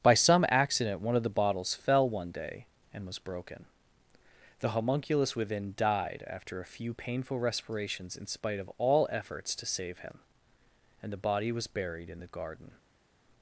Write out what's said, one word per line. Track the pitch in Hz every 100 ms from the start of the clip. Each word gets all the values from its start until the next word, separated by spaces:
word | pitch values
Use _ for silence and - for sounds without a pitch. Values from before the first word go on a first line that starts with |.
By | 120
some | 117 - 175 175
accident | 127 139 - 113 95
one | 107
of | 120
the | 113
bottles | 101 101 95 90 -
fell | - 135 131
one | 107 87
day | 80 78 - - _ _
and | 110 95
was | -
broken. | - 90 - - - _ _ _ _ _ - - - _
The | 117
homunculus | 110 117 143 - 147 135 113
within | 104 104 101 101
died | 107 101 90 - -
after | 95 - 92
a | 87
few | - 117
painful | 117 - 123 127 131
respirations | 120 - - 110 101 - 90 -
in | 104
spite | - 110 101
of | 95 -
all | 120 147 143
efforts | 113 - 73 - -
to | -
save | - 90 87
him, | - - _ _ _ _ _ _ _ _
and | 104
the | 101
body | 104 101 110
was | 117 -
buried | 104 90 82 85
in | 87
the | 87
garden. | 87 80 80 82 - _ _ _ _ _ _